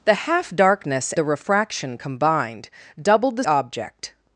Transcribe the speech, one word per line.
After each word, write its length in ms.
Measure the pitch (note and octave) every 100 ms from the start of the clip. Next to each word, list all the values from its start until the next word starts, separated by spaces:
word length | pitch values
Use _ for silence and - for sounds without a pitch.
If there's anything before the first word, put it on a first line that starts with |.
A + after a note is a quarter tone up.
The 220 | - G3+
half 300 | - E4+ -
darkness 580 | E3+ F#3+ G3+ D3 C3+ - -
the 80 |
refraction 720 | D3+ D3 - G3+ G#3+ - C#3 A#2+
combined 720 | C#3+ C3 D3+ D#3 A#2 A2 - - - -
doubled 340 | D3+ G#3+ C4
the 80 | A#3
object. 680 | A#3+ C#3+ B2+ A#2+ F#2 _ - _ _